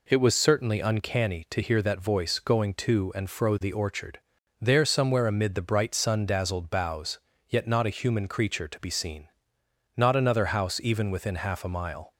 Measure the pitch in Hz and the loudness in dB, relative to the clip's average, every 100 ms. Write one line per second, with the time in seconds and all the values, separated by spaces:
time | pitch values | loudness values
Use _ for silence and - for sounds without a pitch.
0 | - 135 127 - - 151 120 107 101 110 | 2 4 6 6 4 4 2 0 0 -2
1 | - 123 110 85 - - 98 113 104 92 | 0 -2 0 -4 -6 -6 0 0 0 -2
2 | 95 101 85 - - 113 104 95 - 110 | 0 0 0 -4 2 2 2 -2 0 0
3 | 92 98 95 - 113 104 98 107 101 - | 0 -4 -8 -2 0 0 -2 -2 -4 -4
4 | - - _ _ _ _ 110 139 147 - | -12 -18 _ _ _ _ 2 4 4 2
5 | 135 127 117 104 107 95 87 104 110 - | 2 2 2 2 0 -2 0 0 0 -2
6 | - 107 101 95 92 92 85 95 85 78 | 0 0 0 0 0 -4 -2 -2 -2 -6
7 | 78 - _ _ _ 120 113 117 110 - | -8 -12 _ _ _ -2 2 0 0 0
8 | 127 110 98 - 107 - 80 - 87 - | 0 0 -2 -2 -2 -2 -8 -8 -6 -4
9 | 87 78 76 _ _ _ _ _ _ - | -6 -10 -16 _ _ _ _ _ _ 2
10 | 120 135 127 117 90 104 92 - 117 110 | 4 4 2 2 2 0 -2 -2 -2 0
11 | 104 92 107 87 98 92 92 90 87 76 | 0 -2 -4 -4 -4 -4 -4 -4 -6 -8
12 | - | -14